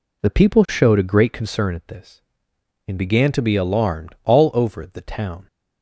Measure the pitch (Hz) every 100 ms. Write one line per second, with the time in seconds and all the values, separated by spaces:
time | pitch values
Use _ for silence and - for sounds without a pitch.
0 | _ _ - - 208 226 202 - 123 104
1 | 92 101 113 - 110 - 101 82 _ -
2 | _ _ _ _ _ _ _ _ - 92
3 | 92 110 143 139 113 101 90 104 107 80
4 | 82 - - 127 156 120 117 98 78 -
5 | - - 101 87 - _ _ _